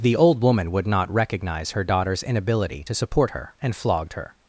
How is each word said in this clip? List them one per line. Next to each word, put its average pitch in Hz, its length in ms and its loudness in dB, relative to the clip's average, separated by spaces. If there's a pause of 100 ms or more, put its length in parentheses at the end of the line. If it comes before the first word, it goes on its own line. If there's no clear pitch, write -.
The 117 140 4
old 151 260 6
woman 110 300 2
would 92 160 0
not 98 260 0
recognize 92 580 -2
her 101 120 -2
daughter's 92 400 0
inability 104 600 -2
to - 120 -6
support 117 380 0
her, - 320 -12
and 120 120 -2
flogged 82 400 -2
her. - 220 -12 (140)